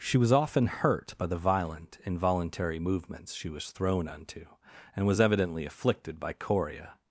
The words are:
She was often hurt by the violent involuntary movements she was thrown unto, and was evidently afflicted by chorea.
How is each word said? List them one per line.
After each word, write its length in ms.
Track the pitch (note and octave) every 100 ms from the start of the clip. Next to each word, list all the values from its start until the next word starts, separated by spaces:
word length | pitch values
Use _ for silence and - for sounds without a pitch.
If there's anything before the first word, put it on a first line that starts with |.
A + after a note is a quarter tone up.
She 140 | - C3
was 140 | A#2
often 340 | C3+ D3+ C#3+
hurt 480 | A#2+ - D#3 F#2 - -
by 80 | F2
the 100 | F2
violent 600 | F2+ F#2+ E2+ D#2+ E2+ -
involuntary 760 | - F2 F#2 F2+ E2+ - F2 D#2+
movements 560 | F2 F#2+ - - E2+
she 140 | - E2+
was 200 | D2+ -
thrown 380 | - F#2+ F#2 D#2+
unto, 380 | D2+ D#2+ - - - - - -
and 100 | -
was 160 | G2+ G2
evidently 420 | A2 G2+ F2+ E2
afflicted 560 | C#2+ - B2+ - - D#2+
by 140 | E2+
chorea. 640 | - - G2+ D2+ D#2 D#2+ - _